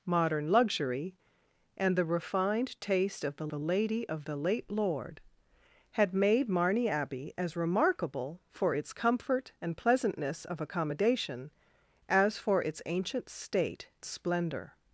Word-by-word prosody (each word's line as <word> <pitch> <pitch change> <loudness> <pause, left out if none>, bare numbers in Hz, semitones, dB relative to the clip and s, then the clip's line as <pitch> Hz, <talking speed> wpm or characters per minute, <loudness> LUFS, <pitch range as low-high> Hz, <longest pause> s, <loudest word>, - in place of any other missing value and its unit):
Modern 165 -3 +1
luxury, 185 - +3 0.6
and 190 -1 +2
the 180 -1 +3
refined 190 +8 0
taste 195 -1 0
of 145 -1 -3
the 155 - -5
the 150 -1 -5
lady 215 +9 0
of 155 -2 -5
the 150 - -5
late 180 +11 -1
lord, 195 - -2 0.7
had 205 -3 +3
made 210 +6 +4
Marney 190 +6 +3
Abbey 145 -3 -3
as 175 -2 -3
remarkable 170 - +1
for 190 - 0
its 145 - -4
comfort 245 +2 0
and 170 -1 -4
pleasantness 190 - +1
of 170 -1 -7
accommodation 150 - 0 0.6
as 195 +2 +5
for 195 -3 +2
its 155 0 -5
ancient 185 - -3
state - - -3 0.2
splendour. 175 -5 -3
180 Hz, 135 wpm, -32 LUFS, 155-210 Hz, 0.7 s, as